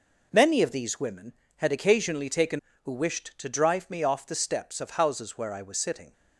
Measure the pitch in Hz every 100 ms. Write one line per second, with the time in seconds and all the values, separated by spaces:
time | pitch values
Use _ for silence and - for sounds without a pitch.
0 | _ _ _ 196 311 294 151 139 117 -
1 | 123 92 107 _ _ _ 156 143 185 226
2 | 180 151 139 165 160 147 _ _ - 123
3 | 165 - - - 139 131 156 185 - 175
4 | 147 139 - - - 135 - - 135 -
5 | 156 127 110 - 110 101 98 98 - 165
6 | 80 _ _